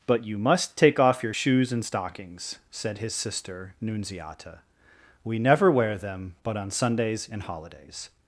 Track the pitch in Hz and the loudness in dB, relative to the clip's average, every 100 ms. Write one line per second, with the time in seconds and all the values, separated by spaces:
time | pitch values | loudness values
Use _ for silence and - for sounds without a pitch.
0 | - 117 107 104 117 180 - - 151 147 | 2 0 0 -2 2 2 0 4 4 8
1 | 131 123 113 110 139 131 123 120 - 104 | 4 4 -4 -2 2 4 2 -2 -2 -4
2 | 92 85 92 87 - - _ - 110 101 | -6 -10 -16 -14 -14 -14 _ -8 -8 -6
3 | 110 - 110 - - 90 92 - 110 107 | -8 -6 -6 -8 -10 -12 -14 -8 -6 -6
4 | 98 92 78 78 - 80 _ _ _ _ | -6 -10 -12 -14 -18 -20 _ _ _ _
5 | _ _ 113 113 120 151 190 135 110 101 | _ _ -6 0 4 6 8 6 2 -2
6 | 101 92 92 87 113 107 98 - 123 117 | -6 -8 -12 -8 -6 -4 -4 -2 0 2
7 | 113 110 - 110 90 85 82 73 71 - | 0 -2 -8 -10 -8 -10 -12 -20 -18 -16
8 | - _ | -16 _